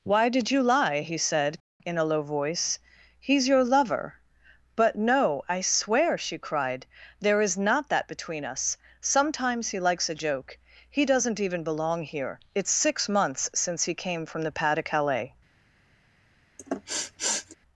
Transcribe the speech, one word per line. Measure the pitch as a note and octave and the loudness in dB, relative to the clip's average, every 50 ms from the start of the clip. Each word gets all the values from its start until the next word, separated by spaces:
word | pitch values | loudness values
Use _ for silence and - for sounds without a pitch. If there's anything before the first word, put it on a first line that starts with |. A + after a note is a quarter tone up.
| _ | _
"Why | G3 G3+ G#3+ A3+ B3 | 2 4 4 4 4
did | A#3+ C4 A3+ - | 2 2 0 2
you | C4 C#4 B3+ | 2 2 4
lie?" | B3 B3 C#4+ C4 D#3+ D3 D3 | 4 4 4 4 2 0 -2
he | D3+ D#3+ E3 D3+ | -2 -4 -4 -2
said, | - - E3 D#3 C#3+ D3 D#3 - _ _ _ _ _ | -2 0 2 2 2 0 -2 -6 _ _ _ _ _
in | F3 E3+ E3 | -4 0 0
a | D#3+ | 2
low | D#3 D#3 D3+ D3 | 2 2 0 0
voice. | C#3+ D3+ D3 C#3+ D3+ E3+ - - - - - _ _ _ - - _ _ _ | -2 -2 -2 -2 -2 -2 -2 -2 -4 -4 -6 _ _ _ -20 -20 _ _ _
"He's | - - C#4 C#4 B3 | 0 2 2 2 4
your | B3+ C#4 C4 B3+ | 4 4 4 4
lover." | A#3+ C4 C#4 C#4 G3+ C#3+ - - D3+ - _ _ _ _ _ _ - - _ _ _ _ | 4 4 4 4 2 0 -4 -4 -8 -12 _ _ _ _ _ _ -20 -20 _ _ _ _
"But | - A3+ A3 - | 2 2 2 4
no, | G#3 G#3+ A#3 B3+ C#4 B3 F3 C#3+ C3+ - | 2 2 2 4 4 4 2 0 -2 -4
I | - F3+ F#3 | -4 -4 -2
swear," | F#3 - - - - G3+ A3 C4 E4 E4+ A3+ | 0 0 0 -2 0 2 2 2 4 2 0
she | E3 - - E3+ D3+ | -2 -4 -8 -8 -8
cried. | - - D#3+ D3 C3+ C3 B2+ C3 - _ _ - - - - _ | -6 -4 -2 -2 0 -2 -4 -6 -10 _ _ -20 -20 -20 -14 _
"There | - G#3 G#3 G#3 | 2 2 4 4
is | G#3+ G3+ E3+ | 2 2 0
not | G3 G3 G#3 A#3+ D4 C#4+ _ | 0 2 2 2 2 2 _
that | F3+ D3 - | 0 0 0
between | - D#3+ - - - D#3+ D3+ C#3+ | -4 -10 -12 -8 -8 -8 -6 -6
us. | A#2+ C3 - - - - _ _ - - _ | -8 -6 -4 -4 -4 -4 _ _ -20 -20 _
Sometimes | - - - C4+ C#4+ D#4 C#4+ - B3+ B3 A#3+ A#3 A3 - | -4 2 2 4 2 2 0 -2 -2 -2 -2 -2 -4 -4
he | - F#3+ | -4 0
likes | F3+ F3+ F3+ F3 - - | 2 0 2 2 -2 -6
a | D#3+ | -4
joke; | D3+ D#3 D3+ C#3+ C3 - - - _ _ _ - - - _ | -4 -2 -2 -2 -2 -6 -12 -20 _ _ _ -20 -20 -20 _
he | - C4+ D4 | 0 0 2
doesn't | B3+ C4+ B3+ A#3+ A#3+ G#3+ F#3+ | 4 2 2 2 0 -2 -2
even | G#3 F#3 F3+ E3+ D#3 | -2 -2 -2 -4 -2
belong | D#3+ D#3 D3+ D#3 D#3+ E3+ E3+ | -4 -2 -2 -2 -2 -2 -2
here; | D#3+ - - D3 C3 A2 E2+ - - _ _ | -4 -6 -6 -6 -4 -6 -6 -10 -16 _ _
it's | G3+ F#3 - | -4 -2 0
six | - - - D#4 C#4+ - - | 0 2 2 0 0 0 -4
months | - G3+ G3+ F#3 D3 C3 - - - - | 0 2 2 2 0 -2 -4 -6 -4 -2
since | - - F3+ F3 D#3+ - | -2 -2 -2 -2 -2 -2
he | F3+ E3+ | -4 -4
came | - - F#3 F3 E3 D#3+ | -4 -4 -4 -4 -4 -6
from | D#3 - D#3+ | -6 -6 -4
the | D#3+ D#3 | -4 -4
Pas | - - E3 D3+ D3+ | -2 0 0 0 0
de | D#3 D#3 | 0 -2
Calais." | - - D3+ D3 C#3+ C3+ A#2 G2 D2+ - _ _ _ _ _ _ _ _ _ _ _ _ _ _ _ _ _ _ _ _ _ _ _ _ - - - - - _ - - - - - _ - - - - - - _ - _ _ _ _ | 0 0 0 2 2 0 -2 -4 -6 -12 _ _ _ _ _ _ _ _ _ _ _ _ _ _ _ _ _ _ _ _ _ _ _ _ -20 -8 -8 -8 -8 _ -8 -8 -8 -8 -8 _ -6 -4 -2 -2 -4 -6 _ -20 _ _ _ _